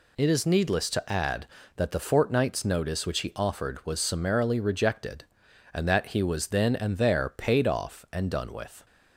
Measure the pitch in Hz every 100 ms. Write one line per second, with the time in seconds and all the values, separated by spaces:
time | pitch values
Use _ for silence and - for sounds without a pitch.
0 | _ - 147 151 160 185 190 87 - -
1 | - 98 71 58 - - - - 87 -
2 | - 139 - 123 131 - 101 87 78 78
3 | - - - - 101 - 69 67 - 80
4 | - 85 87 113 120 120 104 90 110 -
5 | - - - _ _ - - 82 85 95
6 | - 107 92 80 - 101 113 127 107 92
7 | 117 80 65 - - 127 127 62 50 -
8 | - - 92 73 60 55 58 - _ _
9 | _